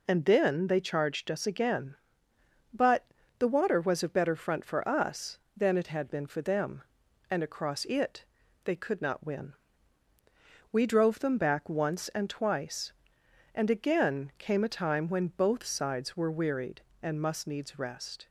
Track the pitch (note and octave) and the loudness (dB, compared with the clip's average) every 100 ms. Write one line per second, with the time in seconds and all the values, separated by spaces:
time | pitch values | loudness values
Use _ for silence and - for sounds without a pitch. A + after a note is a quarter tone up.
0 | - F3+ D#3 A#3 C4 C#3+ F#3 F#3+ F#3+ E3 | 2 2 6 6 6 2 2 0 2 0
1 | D3+ C#3+ - D#3+ G#3+ F3+ A#3+ E3 C3+ C#3 | 0 -2 -6 -4 -4 -2 0 0 -4 -16
2 | _ _ _ _ _ _ _ A3 B3+ B3 | _ _ _ _ _ _ _ 2 4 4
3 | _ _ _ _ B3 C#4 F#4+ F3 F3 F3 | _ _ _ _ 2 4 4 2 2 0
4 | E3 F#3+ E3+ D#3+ - D#3+ - D3+ - C#4+ | 2 2 2 0 -2 -4 -2 -2 0 0
5 | - - - - _ - G3 F#3 E3+ D#3 | 0 -4 -12 -14 _ -2 2 2 -2 -6
6 | C#3 D3 C#3+ E3 D3+ G3+ C#3+ C3+ - _ | -4 -6 -6 -4 0 0 -2 -8 -18 _
7 | _ _ _ F3+ D#3 - D3+ C#3+ - C4+ | _ _ _ -2 -2 -4 -4 -4 -2 -2
8 | - - _ _ _ _ - F3 - G3 | -2 -6 _ _ _ _ -4 -4 -4 -4
9 | D3 - D3+ C3+ C3+ - _ _ _ _ | -2 -4 -6 -8 -10 -16 _ _ _ _
10 | _ _ _ _ _ - _ A3 A#3 A3 | _ _ _ _ _ -20 _ 0 4 6
11 | A3 A3 C4+ B3 D#3 D3 - D3+ D3+ F3+ | 4 4 -2 2 2 0 -2 0 0 -2
12 | - G#3+ G3+ - G#3+ D#3 D#3 - - _ | -6 -4 -4 -2 -2 0 -4 -10 -10 _
13 | _ _ _ _ _ - G#3+ A3 C#4+ E4 | _ _ _ _ _ -2 0 2 2 4
14 | F#3+ C#3 C#3+ _ - G3+ A3 - E3+ D3+ | 2 0 -8 _ 0 0 0 -2 0 0
15 | E3 F#3 F3 - F#3 A#3+ - - C#3 B2+ | 0 -2 -2 2 2 2 -4 -4 -2 -4
16 | C3+ - E3 D#3+ D#3+ C3+ B2+ - _ _ | -6 -4 -2 0 0 0 -6 -10 _ _
17 | E3 D3+ D#3 D#3+ - C#3+ C#3+ - B2+ B2 | -6 -2 -2 -4 -6 -6 -8 -8 -8 -8
18 | - - - | -14 -14 -16